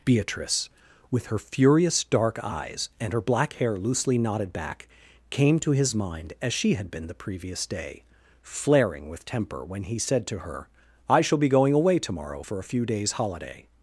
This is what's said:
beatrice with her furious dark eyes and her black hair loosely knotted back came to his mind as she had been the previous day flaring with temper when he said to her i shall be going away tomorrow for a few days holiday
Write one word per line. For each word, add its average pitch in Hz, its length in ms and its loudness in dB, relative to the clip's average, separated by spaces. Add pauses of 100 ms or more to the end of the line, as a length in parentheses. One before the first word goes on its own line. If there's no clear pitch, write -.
beatrice - 640 0 (400)
with 123 180 -2
her 110 100 -2
furious 151 640 4
dark 113 400 0
eyes - 460 -6 (100)
and 107 140 -4
her 117 80 0
black 123 320 0
hair 113 240 0
loosely 123 400 0
knotted 107 360 -2
back - 340 -8 (420)
came 147 300 4
to 151 120 -2
his 135 240 0
mind 87 460 -4
as 123 120 -4
she 214 200 0
had 95 160 -4
been 82 180 -10
the 87 60 -10
previous 92 540 -8
day 78 360 -10 (380)
flaring 92 680 2
with 80 160 -12
temper 87 380 -6
when 95 200 -8
he 110 160 -6
said 120 280 0
to 101 120 -6
her 82 300 -12 (380)
i 143 140 6
shall 160 160 2
be 147 120 2
going 135 240 6
away 165 260 4
tomorrow 73 420 -6
for 95 220 -6
a - 80 -12
few 120 160 0
days 104 280 -2
holiday 82 540 -6 (160)